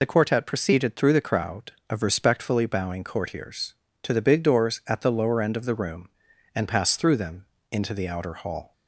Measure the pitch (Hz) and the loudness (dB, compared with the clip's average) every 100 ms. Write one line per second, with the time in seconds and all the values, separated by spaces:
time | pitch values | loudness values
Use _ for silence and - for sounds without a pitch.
0 | - 170 151 123 - 139 - 135 123 - | 4 2 4 2 0 -4 2 2 2 2
1 | 143 151 - 90 85 92 - _ _ 110 | 2 2 2 -2 -2 -10 -16 _ _ -2
2 | 107 - 120 117 - 120 117 98 92 92 | -2 2 2 2 0 0 0 -2 -4 -6
3 | 95 110 87 - - - - _ _ _ | -6 -6 -6 -8 -12 -12 -14 _ _ _
4 | - 117 113 156 160 123 113 - - 113 | -2 0 4 4 4 4 2 -4 -4 -2
5 | 127 113 113 117 107 113 123 110 90 82 | 0 0 0 0 0 -2 -4 -4 -4 -6
6 | 87 _ _ _ _ 113 104 117 90 - | -16 _ _ _ _ -4 0 2 0 0
7 | 165 131 87 87 - _ _ 104 98 101 | 2 2 0 -10 -18 _ _ -4 -4 -4
8 | 90 87 87 82 - 80 - _ | -4 -4 -8 -8 -8 -8 -12 _